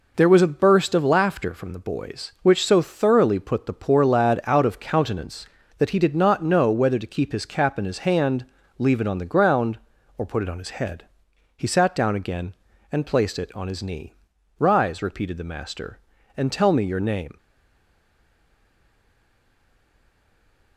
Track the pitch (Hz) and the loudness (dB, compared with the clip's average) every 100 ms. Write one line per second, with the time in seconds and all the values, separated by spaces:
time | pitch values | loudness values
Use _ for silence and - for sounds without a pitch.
0 | _ - 170 185 175 147 190 196 - 175 | _ 2 6 6 6 4 4 4 4 0
1 | 139 170 196 - 87 85 92 90 92 65 | 2 2 0 -2 -8 -8 -12 -10 -8 -8
2 | 50 - - _ 185 180 - 196 151 - | -10 -14 -16 _ 2 2 4 2 2 -2
3 | 208 233 135 98 - 117 - 104 - 139 | 2 4 4 0 -2 -6 -6 -8 2 4
4 | 139 120 117 117 - 143 127 - - 160 | 4 4 2 2 2 2 2 -2 -2 -2
5 | 135 92 73 - - _ _ _ 143 196 | 0 -4 -8 -16 -20 _ _ _ -2 0
6 | 160 151 190 202 160 175 117 113 131 123 | 0 2 0 2 0 2 2 2 0 0
7 | 110 - 139 110 - - 139 - 95 92 | -4 -4 -4 -4 -8 -2 -2 -2 -8 -4
8 | 185 175 139 127 127 _ _ - 127 123 | -2 0 0 -2 -6 _ _ -2 0 0
9 | 107 92 87 175 196 131 117 107 _ _ | 0 -4 -2 2 2 2 -2 -6 _ _
10 | _ - 104 113 95 87 90 - 104 85 | _ -10 -6 -4 -4 -8 -12 -8 -8 -8
11 | _ _ _ _ _ _ 117 180 180 - | _ _ _ _ _ _ -2 0 0 0
12 | 110 101 95 87 90 - _ _ _ 147 | -2 -2 -6 -6 -8 -12 _ _ _ -6
13 | 147 135 101 - 90 101 92 92 95 82 | -2 0 0 -4 -10 -10 -8 -8 -8 -10
14 | - _ _ _ _ _ 165 202 104 - | -12 _ _ _ _ _ 2 2 0 -4
15 | 98 - 95 87 85 78 - - - - | -8 -4 -6 -6 -10 -10 -12 -12 -14 -14
16 | _ _ _ - 135 - 202 151 98 95 | _ _ _ -6 -4 0 2 2 0 -2
17 | 104 101 76 - _ _ _ _ _ _ | -2 -4 -8 -16 _ _ _ _ _ _
18 | _ _ _ _ _ _ _ _ _ _ | _ _ _ _ _ _ _ _ _ _
19 | _ _ _ _ _ _ _ _ _ _ | _ _ _ _ _ _ _ _ _ _
20 | _ _ _ _ _ _ _ | _ _ _ _ _ _ _